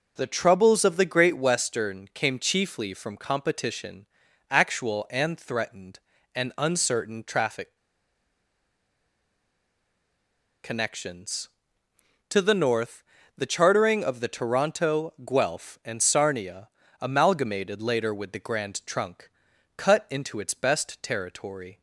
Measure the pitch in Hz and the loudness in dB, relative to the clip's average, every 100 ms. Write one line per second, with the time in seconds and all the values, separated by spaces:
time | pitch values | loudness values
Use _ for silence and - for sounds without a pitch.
0 | _ - 131 - 175 185 226 220 196 170 | _ -8 -6 2 4 8 6 6 2 2
1 | 190 170 175 139 131 123 - 120 107 95 | 2 6 4 4 2 2 0 -4 -4 -6
2 | 98 - 143 127 - 185 196 - 104 92 | -16 -4 -2 -2 -2 0 -2 -4 -8 -6
3 | 110 104 - 139 160 - 123 - 95 92 | -10 -12 -4 -2 -2 -4 -6 -6 -12 -16
4 | 104 _ _ _ _ 135 - - 120 104 | -20 _ _ _ _ 2 2 -2 -2 -2
5 | - 127 156 165 - 120 110 95 92 - | -2 -2 -2 -4 -6 -4 -4 -8 -20 -20
6 | _ _ _ 127 127 - 156 175 - 117 | _ _ _ -6 -6 -2 -2 0 0 -2
7 | 104 113 - 131 110 - - _ _ _ | -4 -12 -4 -2 -2 -4 -14 _ _ _
8 | _ _ _ _ _ _ _ _ _ _ | _ _ _ _ _ _ _ _ _ _
9 | _ _ _ _ _ _ _ _ _ _ | _ _ _ _ _ _ _ _ _ _
10 | _ _ _ _ _ _ - 113 110 - | _ _ _ _ _ _ -8 -4 -4 -6
11 | 98 87 90 - - _ _ _ _ _ | -12 -12 -10 -10 -10 _ _ _ _ _
12 | _ _ _ 208 190 202 139 113 120 - | _ _ _ 2 4 4 4 2 -2 -10
13 | _ _ _ - 135 - 170 202 220 214 | _ _ _ -8 -6 4 6 6 4 2
14 | 143 120 117 - 120 127 151 - 160 156 | -2 -2 -6 -4 0 0 0 -2 0 0
15 | 160 - 120 131 98 85 - - - 113 | -4 -14 0 2 2 -2 -16 -16 -12 0
16 | - 151 151 131 92 90 107 _ _ _ | 2 4 2 0 -6 -12 -20 _ _ _
17 | 127 139 170 175 120 101 98 101 113 117 | -2 4 4 4 -2 -2 -6 -6 -2 0
18 | 110 101 101 104 - 110 101 95 - - | -2 -4 -8 -10 -6 -6 -4 -10 -8 -6
19 | 98 87 - _ _ _ _ - - 214 | -6 -10 -20 _ _ _ _ -2 4 4
20 | - 139 135 107 98 - 127 151 - - | 2 -8 -6 -8 -8 -2 0 0 -2 -12
21 | - 110 90 - 101 95 92 95 | -6 -6 -6 -12 -12 -12 -14 -16